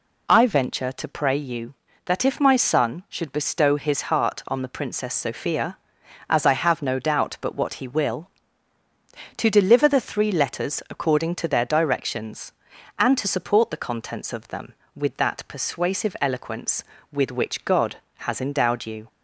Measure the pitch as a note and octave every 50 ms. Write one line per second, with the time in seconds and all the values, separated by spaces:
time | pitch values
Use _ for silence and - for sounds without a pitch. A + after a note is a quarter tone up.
0 | _ _ _ _ _ - F3+ G#3+ B3 A#3 - C#3+ B2+ B2+ - - C3 B2+ C3+ -
1 | - C#3 - - D3+ C#3 C3+ D3 D3 B2+ B2 A#2 A#2 B2 - _ _ _ _ _
2 | _ - F3+ - - C4+ - - C#4 C4+ C4 B3 - - - C#3 A#2+ A#2 C3 F3
3 | - _ - - E3+ C#3+ - D3+ - - - - D#3 C#3+ D3 D3 - D3+ C#3+ -
4 | - - D#3+ D3 B2 - - - - - C3+ C3 C3 B2+ - - F3 B2 - -
5 | - B2 - - - A#2 A#2 - - F3 E3 C3 A#2+ F3+ G3 _ _ _ _ _
6 | _ - - - - - - D#3 - D3 C3+ C3 - E3+ E3 - D3 C3 C3 C3
7 | - D3+ D3+ C#3+ G#2+ - - - - B2 - B2 C3 - - - C3 B2 B2+ D#3
8 | D3 A#2+ A2+ C#3+ F3 _ _ _ _ _ _ _ _ _ _ _ _ _ _ _
9 | _ _ - - - - _ - - A3 - G#3 F#3+ F#3 A3+ A#3 D4 C#4+ C#4 C4
10 | - - - G#3 G#3+ G#3+ G3 D#3+ C#3+ C3 - - A#2+ C#3+ - - - _ - -
11 | - E3 D3+ D3+ D#3+ E3 F3 - - D3+ C#3+ B2 B2 - D3+ D#3 E3 C#3+ B2 -
12 | - - - A2+ A2 A2 G#2+ - - - _ _ _ _ - - - - _ -
13 | - C4 C4+ - - - - F#3 _ - - G#3+ A#3 - - - - - A#2+ A2+
14 | - - A#2+ A2 - - - A2+ G#2+ - - G#2+ A#2 A#2+ - _ _ _ _ C#3+
15 | C#3+ C#3 _ - C#3 B2 - - - _ - C#3 - - - - F3 F3+ F#3+ -
16 | - G3+ - - D3 C3+ C3 - - - A2 A#2 - - - - - _ - -
17 | _ _ - C#3+ C#3 B2+ B2+ B2 A#2 - - - _ - F#3+ D#3+ A#2+ G#2 - -
18 | _ _ _ _ - - A2+ - C3 C#3 C#3+ C#3 B2 A#2+ A#2+ A#2 - A2+ A2 A2
19 | A2 - _ _